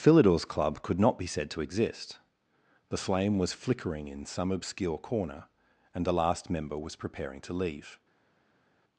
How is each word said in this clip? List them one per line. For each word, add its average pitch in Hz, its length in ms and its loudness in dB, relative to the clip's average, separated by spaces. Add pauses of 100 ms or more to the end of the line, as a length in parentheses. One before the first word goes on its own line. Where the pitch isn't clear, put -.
Philidor's 113 420 8
Club 76 360 0
could 90 180 -2
not 107 200 4
be 90 80 -6
said 76 240 -6
to 82 100 -6
exist; 82 560 -4 (720)
the 95 80 -4
flame 98 400 2
was 90 160 0
flickering 80 540 -4
in 71 180 -12
some 92 260 -2
obscure 87 460 -4
corner, 85 500 -6 (460)
and 90 120 -2
the 87 140 2
last 85 300 0
member 76 260 -4
was 76 200 -8
preparing 69 460 -8
to - 120 -10
leave. 87 460 -6 (1000)